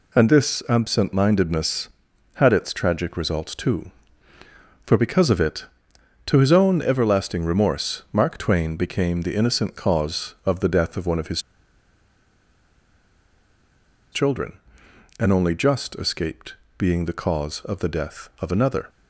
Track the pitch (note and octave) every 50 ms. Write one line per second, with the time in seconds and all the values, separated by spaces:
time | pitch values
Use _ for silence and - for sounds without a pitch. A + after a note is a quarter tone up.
0 | _ _ _ B2 A2+ A2+ D3+ D3 B2+ - - - - - A#2+ A#2 A2+ - - A#2
1 | G2+ - - G2 G2 G#2 A2 G2 F2+ D#2+ E2 D#2+ D#2 - - - - - _ _
2 | _ _ _ _ _ _ _ - C#3+ B2+ A2 F2 - - - - - F#2 E2+ D#2+
3 | F2 D#2+ - F2+ D#2+ - D#2+ D#2 D#2+ - - - - - - E2 - F2 _ -
4 | _ _ _ _ _ _ - - - - - - - _ _ _ _ - - G2+
5 | A#2 - - F#3 F3+ C3+ G2+ E2+ D#2+ D#2 - - - - _ _ _ _ _ _
6 | _ _ _ _ _ - - C#3 C3+ C3 E3 F#3 G3 F#3+ F#3+ D#3+ - - C3+ C3
7 | A#2+ G#2+ G2+ G2 - - - F2 E2 E2 E2+ G2 G#2+ F#2 C#2+ - - - - -
8 | - _ - G#2 A#2 E3 - - - - G2+ F2 E2 D#2+ D#2+ F2 F#2 - - G#2
9 | F2+ F2 F2 F2 E2+ F2 - G#2 A2+ A#2+ - - A2+ - - - - G2+ F2 D#2
10 | D2+ D#2+ E2 - - - - _ _ G2 F2+ F#2+ G2+ F2+ E2+ F2+ D#2+ - - G2
11 | F2+ F2+ E2 E2 D#2 - F2 - - _ _ _ _ _ _ _ _ _ _ _
12 | _ _ _ _ _ _ _ _ _ _ _ _ _ _ _ _ _ _ _ _
13 | _ _ _ _ _ _ _ _ _ _ _ _ _ _ _ _ _ _ _ _
14 | _ _ _ - C#3+ C#3 C3 E2 - - - _ _ - - - - - - -
15 | _ _ _ - A#2 G2 G2 F#2 F2+ E2+ E2+ E2+ - C#3 C#3 B2+ - - - -
16 | - - - - E2+ D#2+ - _ - - - _ _ _ _ _ G2+ F2+ E2+ F2
17 | E2+ E2+ E2+ - - F#2+ E2 D2+ D2 D2+ - - - - G#2 - - E2 D#2 D#2+
18 | D2 D2+ - - - - _ - F#2+ F2 F2+ G2+ B2+ C3+ - - - - _ _
19 | _